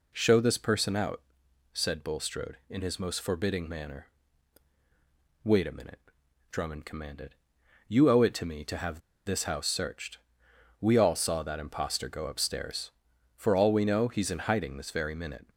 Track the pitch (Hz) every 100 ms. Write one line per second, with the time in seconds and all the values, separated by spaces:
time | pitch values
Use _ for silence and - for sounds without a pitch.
0 | _ - - 117 117 - - 120 - 98
1 | 90 87 _ _ _ _ _ - - 80
2 | 78 78 - - - - _ 98 90 -
3 | 90 - - 87 101 92 82 80 73 69
4 | - _ _ _ _ _ _ _ _ _
5 | _ _ _ _ 107 104 78 - - -
6 | _ _ _ _ _ - 80 76 - 80
7 | 73 71 67 _ _ _ _ _ _ 110
8 | 147 120 113 - 85 76 76 87 87 78
9 | _ _ - 92 - 76 - - 78 -
10 | - - _ _ _ _ _ _ 104 117
11 | 95 82 - 82 76 76 73 - 71 -
12 | 67 80 73 67 - 64 - - - _
13 | _ _ _ _ - 95 107 107 104 104
14 | 120 - 92 85 - 110 76 69 - 82
15 | 78 80 82 62 -